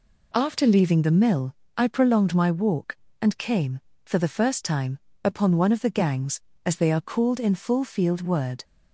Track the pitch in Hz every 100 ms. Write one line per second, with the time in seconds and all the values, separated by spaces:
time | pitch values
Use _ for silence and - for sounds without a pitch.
0 | _ _ _ 233 294 - 262 196 180 165
1 | 156 170 233 151 131 - - - 240 -
2 | 254 226 190 175 175 170 214 151 - -
3 | - _ 214 - - 226 139 131 _ -
4 | _ 185 160 - 240 269 - 147 131 139
5 | - - 202 - 202 170 190 226 240 -
6 | 160 131 135 - - - - 165 160 160
7 | - - 240 254 226 185 - 247 269 -
8 | 175 180 175 170 127 127 - _ _